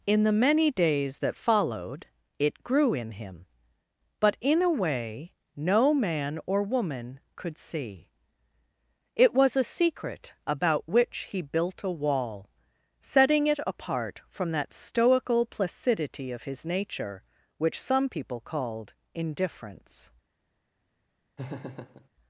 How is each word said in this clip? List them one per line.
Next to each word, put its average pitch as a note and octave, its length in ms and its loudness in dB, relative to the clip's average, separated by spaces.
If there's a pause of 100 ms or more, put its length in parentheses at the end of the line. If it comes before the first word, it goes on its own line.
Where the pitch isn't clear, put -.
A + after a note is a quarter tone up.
In G#3+ 160 4
the G#3+ 80 4
many D4 400 4
days D3 480 2
that B2+ 160 -2
followed, C3 720 0 (300)
it - 260 0
grew C4 300 2
in A#2 180 -4
him, F#2+ 340 -12 (760)
but G#3 180 4
in D#4 220 2
a F4+ 100 4
way C#3+ 600 -2 (240)
no G#3+ 360 4
man D#3+ 520 0
or G3+ 180 0
woman D3 560 -4 (160)
could E3 220 -8
see. A2 500 -8 (1080)
It B3 200 6
was C4+ 240 4
a C4 60 2
secret - 720 -4 (120)
about D3+ 400 0
which A#3 440 0
he F#3+ 100 -4
built E3 420 -4
a F#3 80 -2
wall, C3 580 -4 (520)
setting D4 440 4
it D4 220 0
apart B2 640 -6
from E3+ 220 -4
that D#3 200 -2
stoical A#3+ 760 2
placidity D#3 840 -2
of A#2+ 120 -8
his C3+ 200 -6
nature D3 600 -6 (340)
which D#3 220 0
some C4+ 280 0
people C3 340 -6
called A2+ 540 -6 (220)
indifference. D#3 960 -6 (2250)